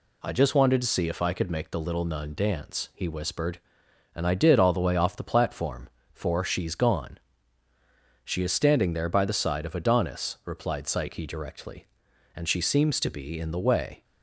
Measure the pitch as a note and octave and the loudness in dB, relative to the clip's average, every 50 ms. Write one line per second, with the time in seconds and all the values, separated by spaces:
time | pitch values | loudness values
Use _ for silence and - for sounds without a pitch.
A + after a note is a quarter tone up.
0 | _ _ _ _ - E2 E2+ G2+ C3+ C3 - C#3+ C3+ B2+ C3 B2+ B2+ A#2 - - | _ _ _ _ -8 -4 2 4 4 4 6 4 6 6 4 2 0 0 0 0
1 | F2 D#2+ - - F2 F2 F2 - - E2+ E2+ D#2+ D#2+ _ - E2+ D#2+ E2 E2 E2+ | 0 -2 -2 -2 -2 -2 0 -2 -2 -2 -2 -4 -4 _ -6 -4 -2 -2 -2 -2
2 | E2+ E2+ D#2+ D2+ D2+ D2+ D2+ - G2+ G#2+ F#2+ D2 D2 - - - - - _ - | -2 -2 -2 -4 -6 -8 -4 -2 0 0 0 -2 -6 -8 -8 -10 -10 -10 _ -6
3 | F#2+ E2+ D2+ D#2 D#2 - - - D#2+ F2 F2 - _ _ _ _ _ _ _ _ | -6 -4 -4 -4 -6 -6 -6 -4 -4 -4 -6 -8 _ _ _ _ _ _ _ _
4 | _ _ _ - F2 F2 F#2 G2 D#3 E3 D3 A2 F#2+ F#2 E2+ F2+ F2 F2+ F2+ F2 | _ _ _ -2 0 0 2 4 6 6 8 8 6 6 4 4 2 2 4 4
5 | F2 F2+ - - - - - A#2+ A#2+ - - - E2 D2+ C2 B1 B1 - _ _ | 2 2 0 -4 -8 0 2 2 2 2 -2 -6 -6 -6 -6 -10 -16 -18 _ _
6 | _ _ _ - - F#2 E2+ F2 F#2 - - G2 F2 D#2+ D#2+ - A#2+ A#2+ G2+ D2+ | _ _ _ -4 -2 0 0 0 0 0 -2 -2 -2 -4 -2 2 2 2 2 0
7 | - - - - _ _ _ _ _ _ _ _ _ _ _ _ _ _ _ _ | -2 -8 -16 -18 _ _ _ _ _ _ _ _ _ _ _ _ _ _ _ _
8 | _ _ _ _ _ - - F#2 F#2 F2+ - - - C#3+ D3 C3 G#2 F2+ D#2+ E2 | _ _ _ _ _ -6 -2 -2 0 0 0 2 4 4 4 4 2 0 0 -2
9 | E2 E2+ F2 G2 G2 G2 G#2 - - F2 D2 D2 D2+ D#2+ - F2 D#2+ A#2 A#2 A#2+ | -2 0 2 2 2 2 -2 -2 -2 -2 -2 -2 -4 -4 -6 -2 2 4 4 4
10 | F#2+ C#2 C2+ - - - - _ _ F2 E2 - - F2 D#2 D2 D2 - - F2 | 2 0 -4 -8 -10 -10 -10 _ _ -10 -10 -6 -4 -4 -4 -4 -4 -4 -4 -4
11 | D#2 D2 - - E2 D2 - D#2 D2 C#2+ - - - - - - - _ _ _ | -4 -4 -6 -8 -8 -6 -6 -8 -8 -8 -10 -12 -14 -12 -14 -14 -18 _ _ _
12 | _ _ _ _ _ _ _ F2+ E2+ - - - - - - C#3+ D3+ D#3 C#3 - | _ _ _ _ _ _ _ -8 -4 -2 -2 -2 -2 2 2 4 4 4 0 -2
13 | - - E2 - C2+ C#2+ E2 E2 E2 D#2+ D#2 F2+ F#2+ B2 A#2+ E2+ C2 - - - | -4 -4 -4 -6 -8 -6 -6 -4 -4 -2 -2 0 2 2 2 2 0 -6 -12 -18
14 | _ _ _ _ | _ _ _ _